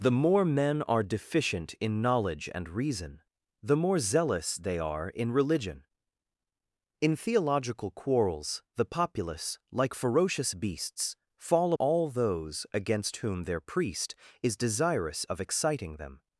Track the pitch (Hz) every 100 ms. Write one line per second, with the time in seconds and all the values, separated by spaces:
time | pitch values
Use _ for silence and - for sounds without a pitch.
0 | 123 123 156 196 180 139 143 151 - 117
1 | 98 110 - 165 - 92 78 - 110 107
2 | 120 123 98 76 - 90 87 92 147 107
3 | 78 71 _ _ _ _ 110 147 175 185
4 | 107 143 165 90 - - 92 85 78 76
5 | 87 - 117 127 139 160 98 69 _ _
6 | _ _ _ _ _ _ _ _ _ _
7 | 156 156 - 233 151 143 123 110 98 -
8 | - 127 101 76 73 - _ - 113 165
9 | 170 - 85 78 - - _ 117 131 -
10 | 127 131 185 - 131 90 104 82 - -
11 | - - _ _ - 170 175 165 135 170
12 | 156 123 113 87 78 76 - 107 98 107
13 | 101 - 113 92 87 82 - - 143 80
14 | - - - _ 123 104 120 107 165 139
15 | 80 - - 95 95 - 156 147 85 76
16 | 71 65 _